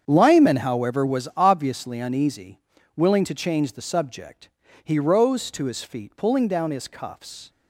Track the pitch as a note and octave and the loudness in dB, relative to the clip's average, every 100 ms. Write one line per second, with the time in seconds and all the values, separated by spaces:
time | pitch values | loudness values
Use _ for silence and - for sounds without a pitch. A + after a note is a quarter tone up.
0 | - D3+ B3 E4+ C4 C3 B2+ B2 B2 C3 | 2 6 8 8 6 4 -2 -2 -2 -2
1 | C3+ C3 B2 - F#3 F#3 C#3 B2 B2+ A#2 | -2 -2 -6 2 4 4 0 -6 -10 -8
2 | B2 C3 D3 A2 F#2 - _ _ _ - | -4 -2 -2 -4 -18 -20 _ _ _ 0
3 | F3+ G3+ F#3 D3 F3+ D#3 C#3 B2 - F3 | 2 2 0 -4 -4 -2 -2 -6 -4 -4
4 | C#3+ G#2 D2+ - - _ _ - - D3+ | -4 -12 -18 -20 -20 _ _ -20 -4 -2
5 | C#3+ G3+ B3 B3+ - - C3+ A2+ - A#2+ | 2 4 2 0 -6 -8 -8 -8 -12 -14
6 | G2+ - G#3 C4+ A3+ F3+ D#3+ C#3 - - | -14 -6 -2 0 0 -2 -4 -6 -10 -14
7 | G2+ - - - - _ | -14 -14 -20 -20 -20 _